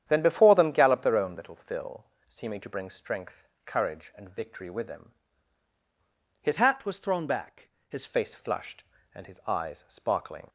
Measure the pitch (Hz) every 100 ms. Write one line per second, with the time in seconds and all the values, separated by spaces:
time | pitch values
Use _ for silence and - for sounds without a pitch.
0 | _ 156 160 - 214 190 160 147 135 127
1 | 131 110 95 85 85 85 - 90 - -
2 | _ _ _ - 117 101 107 101 95 -
3 | - 104 90 - _ _ - 127 95 78
4 | - - 95 101 107 - 90 98 117 76
5 | - _ _ _ _ _ _ _ _ _
6 | _ _ _ _ - 151 254 262 202 185
7 | 196 180 151 120 80 _ _ _ _ 139
8 | - 123 101 - - 101 - - _ _
9 | _ - 95 92 - 92 82 76 _ -
10 | - 95 - 76 -